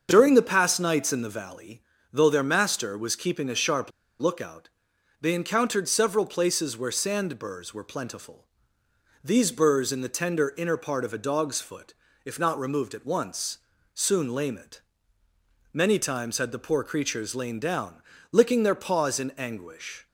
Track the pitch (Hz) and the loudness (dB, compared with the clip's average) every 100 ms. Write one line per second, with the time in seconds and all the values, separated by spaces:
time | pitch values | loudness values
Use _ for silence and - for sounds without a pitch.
0 | - 185 277 254 - 190 180 - 175 160 | 8 8 10 8 6 2 2 2 0 0
1 | - 131 113 104 92 85 85 117 _ _ | 0 -4 -4 -8 -12 -16 -18 -20 _ _
2 | _ 127 156 143 139 175 208 - 110 101 | _ 4 4 6 4 2 2 -2 -6 -6
3 | 113 - 180 170 135 117 - 143 - _ | -6 -4 -4 -4 -4 -2 0 0 -4 _
4 | _ _ 156 175 90 82 _ _ _ _ | _ _ -2 -2 -14 -14 _ _ _ _
5 | _ _ 156 175 170 220 240 208 170 - | _ _ -2 -2 0 0 0 -2 0 2
6 | 220 202 - - 175 - 151 113 123 - | 2 2 -2 0 0 0 -4 -4 -4 -2
7 | 196 202 190 120 107 92 87 107 98 143 | -2 -2 -4 -6 -10 -10 -12 -12 -10 -10
8 | 120 101 - 85 _ _ _ _ _ _ | -8 -12 -16 -20 _ _ _ _ _ _
9 | _ _ 139 226 202 151 156 139 120 131 | _ _ 2 2 2 4 4 4 0 -4
10 | 127 - 175 165 139 - 170 160 - 139 | -6 -4 -2 0 0 0 -2 -2 -2 -4
11 | 123 110 139 147 156 123 - 92 - _ | -4 -6 -2 -2 -2 -4 -8 -18 -20 _
12 | _ _ - 131 170 147 131 143 113 107 | _ _ -14 -2 -2 0 -2 -2 -4 -8
13 | 127 147 101 - - - _ _ _ - | -4 -4 -4 -6 -8 -10 _ _ _ -6
14 | - 196 135 127 147 101 - - _ _ | 0 0 0 -2 -4 -6 -14 -20 _ _
15 | _ _ _ _ _ _ _ 147 190 202 | _ _ _ _ _ _ _ -2 2 2
16 | - 127 117 110 123 131 - 151 - 156 | 0 -4 -4 -4 -4 -6 -2 -2 0 -4
17 | 139 117 107 127 120 113 151 170 98 - | -2 -4 -6 -6 -6 -4 -4 -4 -6 -14
18 | _ - - 185 233 240 208 185 - 175 | _ -20 4 6 6 4 2 0 0 2
19 | 147 123 131 - 123 110 85 80 - - | 2 -2 -6 -6 -8 -8 -12 -16 -16 -16
20 | _ | _